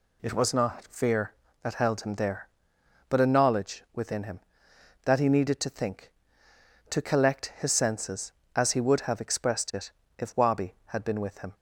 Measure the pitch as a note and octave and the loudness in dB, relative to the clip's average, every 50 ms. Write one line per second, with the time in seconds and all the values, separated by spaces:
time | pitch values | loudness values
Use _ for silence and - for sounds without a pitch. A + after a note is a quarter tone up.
0 | _ _ _ _ - B2 - G#2 B2 - - B2+ A#2+ A#2 - - - - - - | _ _ _ _ -8 -4 0 0 0 2 2 2 0 0 -2 -8 -18 -20 -6 -2
1 | B2+ A#2+ A2+ G#2+ G#2 - _ _ _ _ _ _ _ A#2 - - B2 A2+ A2 G#2 | 0 2 2 2 0 -4 _ _ _ _ _ _ _ -8 -2 0 0 0 0 -2
2 | - G#2+ G#2 G2+ G#2+ G2+ G2 - - _ _ _ _ _ _ _ _ _ _ _ | -6 -8 -4 -2 -2 -2 -4 -6 -12 _ _ _ _ _ _ _ _ _ _ _
3 | _ _ C3 C3 C3 C3 C3 C#3 C#3 C3 A2+ G#2 F#2+ - - - _ _ _ A#2+ | _ _ 2 2 4 4 6 6 6 4 4 0 -4 -6 -12 -18 _ _ _ -8
4 | A2+ - A2 G#2 G2+ G#2+ F#2 F2+ _ _ _ _ _ _ _ _ _ _ _ _ | -6 -4 -6 -6 -6 -8 -12 -14 _ _ _ _ _ _ _ _ _ _ _ _
5 | _ C3+ C3 C3 C#3+ C#3 C#3 C#3+ C#3 C3+ C#3 _ - C3+ _ - B2 G2+ F#2+ - | _ 2 2 4 4 4 4 4 2 2 -2 _ -4 -8 _ -6 -6 -6 -6 -10
6 | - _ _ _ _ _ _ _ _ _ _ _ _ _ _ _ _ _ - D3+ | -20 _ _ _ _ _ _ _ _ _ _ _ _ _ _ _ _ _ -6 -6
7 | - - D3+ C#3+ C3+ C3+ C3+ - - - - - - C#3 - - C3 A2+ A2 G#2 | -2 2 2 4 4 4 2 0 -12 -16 -10 -6 -4 -2 0 2 2 0 0 -4
8 | - - F#2+ F#2+ - - _ _ _ _ _ B2+ B2 - - C3 A#2 B2+ C#3 C3+ | -6 -8 -8 -8 -10 -14 _ _ _ _ _ 0 0 0 0 0 2 2 2 2
9 | - - A#2 - A2 - - - - B2+ A#2 - - - - G2 - - _ _ | 2 -4 -4 -4 -4 -6 -6 -2 -2 -2 -2 -2 -6 -6 -8 -10 -10 -10 _ _
10 | _ _ _ - A#2 - - - A#2+ A#2 A2 G#2 F#2+ F2 _ _ _ - - A2 | _ _ _ -10 -10 -4 2 4 4 4 4 0 -4 -8 _ _ _ -8 -8 -6
11 | G#2 A#2 G#2+ G#2+ G#2 G2 - - - F#2+ - _ | -4 -4 -4 -4 -4 -6 -8 -10 -14 -14 -14 _